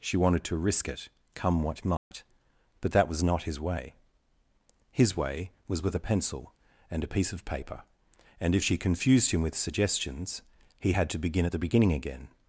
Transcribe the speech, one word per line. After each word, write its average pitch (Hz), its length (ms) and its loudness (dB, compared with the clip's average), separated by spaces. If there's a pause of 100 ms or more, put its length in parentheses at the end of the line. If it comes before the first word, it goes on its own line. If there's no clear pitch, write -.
She - 160 -2
wanted 90 280 4
to 85 120 -2
risk 92 320 -2
it, - 200 -12 (260)
come 87 260 2
what 76 240 -4
might, - 380 -4 (580)
but 92 100 0
that 98 160 6
was 80 160 0
not 87 200 2
his 73 160 -6
way; 78 340 -6 (960)
his 110 240 4
way 73 360 -4 (160)
was 82 160 -2
with 95 100 0
a 92 60 -2
pencil 82 560 -4 (340)
and 80 140 -2
a - 100 -8
piece 95 180 0
of 90 140 -10
paper, - 380 -8 (560)
and 87 160 2
if 95 100 2
she 90 140 0
confused 113 540 2
him 85 100 2
with 80 160 -2
suggestions 87 840 -4 (380)
he 95 140 2
had 87 180 2
to 87 100 -4
begin 85 280 2
at 87 80 0
the 82 100 -2
beginning 98 300 4
again. 67 340 -6 (220)